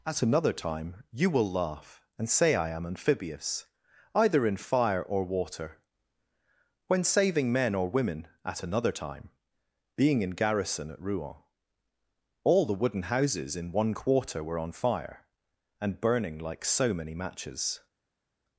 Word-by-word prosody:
At 155 -3 -1
another 150 +7 +4
time, 85 +6 -7
you 190 +3 +2
will 120 - +2
laugh, 80 -5 -5
and 115 +1 -4
say 165 +1 +6
I 80 0 0
am 80 +1 -6
amphibious 90 - -2 0.5
either 210 - +5
in 105 -3 +2
fire 105 -3 +1
or 95 -1 -1
water 85 -4 -5 1.0
when 185 -1 +2
saving 170 - +4
men 125 -5 +2
or 90 -1 0
women, 85 -8 -1 0.2
at - - -5
another - - 0
time, - - -9 0.7
being 135 -4 +4
in 90 - -2
garrison 100 -6 0
at 80 - -13
Rouen, 90 -6 -5 1.1
all - - +6
the 105 0 -3
wooden 105 -7 0
houses 120 - 0
in 85 0 -7
one 110 +3 +1
quarter 130 -6 0
were 80 +2 -4
on 80 +1 -5
fire, - - -3 0.5
and 100 -3 -3
burning 115 -9 0
like 80 0 -8
so 125 -5 +3
many 80 -3 -7
matches. 90 +1 -4
100 Hz, 145 wpm, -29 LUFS, 85-125 Hz, 1.1 s, say